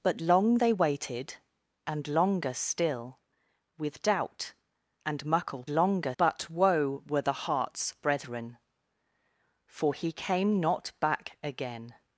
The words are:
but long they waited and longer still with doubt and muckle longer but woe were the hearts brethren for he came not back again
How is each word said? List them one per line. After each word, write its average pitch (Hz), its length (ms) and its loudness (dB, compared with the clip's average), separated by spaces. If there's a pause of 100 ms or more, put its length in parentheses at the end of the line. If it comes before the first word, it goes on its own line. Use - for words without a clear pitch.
but 180 160 0
long 185 380 4
they 233 160 4
waited 147 640 -2 (500)
and 151 220 -4
longer 160 460 2
still 131 640 -4 (580)
with 151 240 -6
doubt - 520 -2 (520)
and 147 200 -2
muckle 156 420 0
longer 160 480 2
but - 320 2
woe 160 580 2
were 143 160 2
the 139 100 2
hearts - 640 -2
brethren 120 640 -4 (1080)
for 147 280 -2
he 165 180 -6
came 196 480 0
not 165 400 -2
back - 420 -2
again 120 540 -10 (220)